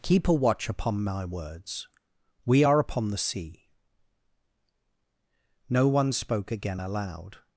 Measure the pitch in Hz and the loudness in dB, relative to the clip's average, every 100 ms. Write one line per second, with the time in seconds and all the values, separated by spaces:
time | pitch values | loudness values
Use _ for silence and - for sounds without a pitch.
0 | - 185 180 156 127 110 - - 113 104 | 4 2 4 2 2 0 -4 -4 -2 -2
1 | 101 95 90 90 76 82 - - - _ | -2 -4 -6 -8 -8 -12 -12 -14 -14 _
2 | _ _ _ _ - 131 143 147 - 123 | _ _ _ _ 2 6 6 4 2 -2
3 | 107 101 - 104 82 87 _ _ _ _ | -2 -2 -4 -6 -10 -14 _ _ _ _
4 | _ _ _ _ _ _ _ _ _ _ | _ _ _ _ _ _ _ _ _ _
5 | _ _ _ _ _ _ _ 127 139 139 | _ _ _ _ _ _ _ 2 4 4
6 | 139 127 - 107 101 110 101 92 92 104 | 2 -2 -2 -4 -2 -6 -4 -4 -4 -4
7 | 101 82 92 - _ | -6 -10 -16 -20 _